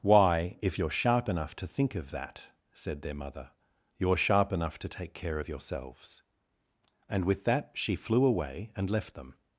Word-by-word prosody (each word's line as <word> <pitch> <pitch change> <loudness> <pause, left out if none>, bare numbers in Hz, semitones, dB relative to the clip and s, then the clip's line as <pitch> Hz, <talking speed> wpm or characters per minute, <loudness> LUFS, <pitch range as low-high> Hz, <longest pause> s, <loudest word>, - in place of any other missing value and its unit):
"Why, 90 -5 +6
if - - -1
you're - - +1
sharp 120 -1 +4
enough 80 -5 -2
to 95 - -6
think 135 +4 0
of 70 -4 -6
that," - - -9 0.2
said 75 -1 -7
their 75 - -5
mother, 70 -1 -10 0.5
"you're 95 0 +3
sharp 100 -1 +5
enough 80 -4 -2
to - - -6
take - - -9
care 80 -2 -4
of 75 - -5
yourselves!" 65 0 -8 0.9
And 95 -3 0
with 100 0 +1
that - - +1
she - - 0
flew 120 +4 +3
away 105 - +1
and 95 -1 -2
left 110 -1 -2
them. 65 +1 -15
95 Hz, 180 wpm, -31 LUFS, 75-105 Hz, 0.9 s, Why